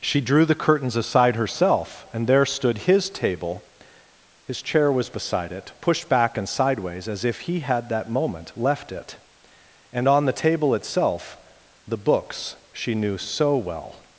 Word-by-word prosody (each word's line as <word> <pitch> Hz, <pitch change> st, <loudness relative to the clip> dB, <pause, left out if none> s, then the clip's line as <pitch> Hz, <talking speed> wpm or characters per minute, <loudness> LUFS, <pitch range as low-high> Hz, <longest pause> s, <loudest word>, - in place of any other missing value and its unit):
She 145 Hz, -, +1 dB
drew 140 Hz, +5 st, +5 dB
the 160 Hz, -1 st, +3 dB
curtains 140 Hz, -7 st, +1 dB
aside 125 Hz, +1 st, +4 dB
herself, 110 Hz, -2 st, 0 dB
and 115 Hz, 0 st, -4 dB
there 135 Hz, +2 st, +6 dB
stood 130 Hz, -4 st, 0 dB
his 190 Hz, -, +3 dB
table; 90 Hz, -, -4 dB, 0.8 s
his -, -, -7 dB
chair 150 Hz, -2 st, +3 dB
was 125 Hz, -3 st, 0 dB
beside -, -, -4 dB
it, -, -, -11 dB
pushed 170 Hz, 0 st, 0 dB
back 120 Hz, -4 st, +3 dB
and 100 Hz, -2 st, -4 dB
sideways 105 Hz, -9 st, -2 dB
as 105 Hz, +1 st, -5 dB
if 120 Hz, -1 st, -1 dB
he 175 Hz, 0 st, -3 dB
had 120 Hz, -5 st, -2 dB
that 110 Hz, 0 st, -3 dB
moment 85 Hz, -9 st, -3 dB
left 140 Hz, +5 st, -1 dB
it; -, -, -11 dB, 0.7 s
and 125 Hz, +2 st, 0 dB
on 145 Hz, +1 st, +5 dB
the 130 Hz, -, +2 dB
table 160 Hz, -2 st, +2 dB
itself -, -, -2 dB, 0.5 s
the 115 Hz, 0 st, -4 dB
books 100 Hz, -, -1 dB, 0.2 s
she 115 Hz, -, -4 dB
knew 105 Hz, -3 st, -2 dB
so 145 Hz, -, +1 dB
well. 120 Hz, -, -8 dB
125 Hz, 165 wpm, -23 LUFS, 110-145 Hz, 0.8 s, there